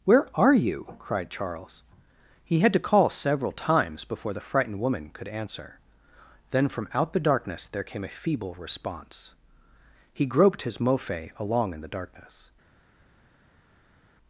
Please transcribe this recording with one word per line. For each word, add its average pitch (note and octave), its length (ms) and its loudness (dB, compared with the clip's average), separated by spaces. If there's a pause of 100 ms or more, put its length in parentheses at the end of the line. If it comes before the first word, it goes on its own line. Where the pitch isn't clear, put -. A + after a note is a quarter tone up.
where B3 300 6
are A3+ 200 6
you?" G#2+ 340 2 (100)
cried F#2 320 -4
Charles. F2+ 540 -10 (600)
He E3 160 2
had F#3 140 6
to G3+ 60 4
call F#3 300 4
several C#3 420 0
times G2 520 0
before G#2+ 300 -6
the G2+ 80 -8
frightened A2+ 380 -2
woman G2+ 340 -4
could G2 140 -12
answer. G#2 520 -10 (720)
Then C3+ 180 2
from A#2 260 -6
out D3 200 0
the F#3+ 60 2
darkness C3+ 480 0
there G2+ 160 -6
came - 200 -8
a - 160 -12
feeble G#2 360 -4
response. - 800 -10 (760)
He - 140 0
groped C#3+ 380 4
his A#2 160 -6
mofe A#2 600 -2
along G#2+ 340 0
in D#2 80 -12
the D#2 60 -12
darkness. - 640 -12 (1800)